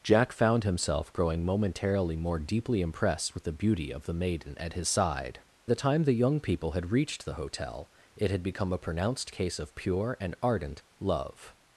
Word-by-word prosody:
Jack 110 +3 +6
found 115 0 +4
himself 95 -4 0
growing 85 -1 +1
momentarily 95 -2 +1
more 85 +1 -2
deeply 110 - 0
impressed 80 -2 0
with - - -8
the 85 - -3
beauty 85 -4 +1
of - - -10
the 85 - -3
maiden 85 -6 -3
at 80 0 -6
his 90 -1 0
side, 70 - +1 0.3
the 120 - +3
time 140 +6 +3
the 135 -4 +5
young 125 +5 +4
people 85 - -1
had 90 -1 -3
reached 140 +5 +1
the - - -6
hotel - - -7 0.3
it 105 - +2
had 95 -2 -1
become 95 0 -2
a - - 0
pronounced 95 +11 -2
case 90 -3 -3
of - - -8
pure 100 +7 -1
and 90 -4 -5
ardent 120 -6 0 0.2
love. - - -3
95 Hz, 190 wpm, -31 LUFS, 85-110 Hz, 0.3 s, Jack